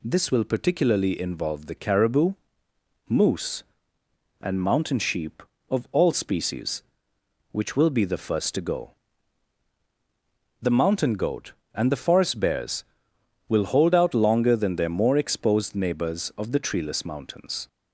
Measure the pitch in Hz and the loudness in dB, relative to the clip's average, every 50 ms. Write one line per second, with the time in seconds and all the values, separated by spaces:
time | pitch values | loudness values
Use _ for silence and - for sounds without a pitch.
0 | - 117 151 185 - - 135 117 107 - 117 104 - - 180 - 151 120 110 98 | -2 0 0 0 0 2 0 0 2 0 -2 0 0 -2 0 2 2 2 2 2
1 | 95 95 87 - 92 90 90 80 82 78 78 73 76 76 76 _ - 107 98 98 | 2 0 -2 -2 -4 -6 -4 -4 -4 -4 -4 -6 -8 -12 -12 _ -2 0 2 4
2 | 110 117 120 143 160 185 196 _ _ _ _ _ _ _ _ _ _ _ _ _ | 2 4 2 2 0 0 -2 _ _ _ _ _ _ _ _ _ _ _ _ _
3 | _ _ 110 151 208 175 95 82 - - - - - _ _ _ _ _ _ _ | _ _ 2 4 4 4 2 0 -6 -10 -10 -12 -14 _ _ _ _ _ _ _
4 | _ _ _ _ _ _ _ _ - 98 95 95 92 95 110 151 160 - 143 113 | _ _ _ _ _ _ _ _ -4 -2 -2 0 2 2 2 2 0 0 -2 -2
5 | - - - 90 80 78 _ - - _ _ _ _ _ 127 127 - _ - 143 | -2 -2 -4 -4 -6 -8 _ -16 -20 _ _ _ _ _ -4 -4 -4 _ 2 4
6 | 175 175 151 - - - 101 82 - - 69 64 - - - - _ _ _ _ | 4 4 2 0 -4 -2 -2 -2 -2 -4 -8 -8 -8 -8 -10 -10 _ _ _ _
7 | _ _ _ _ _ _ _ _ _ _ - 107 107 - - 135 156 165 139 120 | _ _ _ _ _ _ _ _ _ _ -6 -6 -4 -2 0 2 2 2 2 0
8 | 101 87 90 85 - - 85 78 - - - 98 85 87 78 65 58 - _ _ | 0 0 -2 -6 -4 -4 -4 -2 -2 -4 -6 -6 -4 -4 -6 -6 -8 -14 _ _
9 | _ _ _ _ _ _ _ _ _ _ _ _ _ _ _ _ _ _ _ _ | _ _ _ _ _ _ _ _ _ _ _ _ _ _ _ _ _ _ _ _
10 | _ _ _ _ _ _ _ _ _ _ _ _ 113 120 120 120 143 190 214 - | _ _ _ _ _ _ _ _ _ _ _ _ 0 2 2 4 4 2 2 2
11 | - 127 110 92 87 76 67 58 - - - _ _ _ _ - 117 127 139 127 | 0 -2 0 -2 -2 -4 -4 -8 -12 -18 -20 _ _ _ _ -2 0 0 0 0
12 | - - 175 190 185 - - 107 95 87 78 65 58 58 - - - _ _ _ | 2 4 4 4 4 2 -2 -2 0 0 0 -2 -4 -8 -10 -10 -12 _ _ _
13 | _ _ _ _ _ _ _ _ _ _ 110 107 101 - - 139 156 175 175 175 | _ _ _ _ _ _ _ _ _ _ 0 0 2 2 4 4 4 6 6 4
14 | 175 175 - 113 107 107 113 117 113 123 120 110 104 95 90 85 85 82 85 90 | 4 4 2 2 4 4 4 4 4 2 2 2 2 -2 0 0 -2 -2 0 2
15 | 107 123 139 147 147 - - - - 110 104 107 101 - - 98 95 90 85 78 | 2 2 2 2 0 -2 -8 -2 0 2 2 2 0 -2 -4 -2 -2 -2 -2 -2
16 | 85 82 82 85 - - _ - 107 117 127 143 143 - - 90 78 76 71 - | -4 -4 -4 -6 -8 -10 _ -8 -6 -2 -2 -4 -2 -2 -4 -4 -4 -4 -6 -6
17 | - 85 76 73 65 - - - - - - - - _ _ _ _ _ | -6 -8 -10 -10 -12 -14 -18 -18 -14 -12 -12 -12 -12 _ _ _ _ _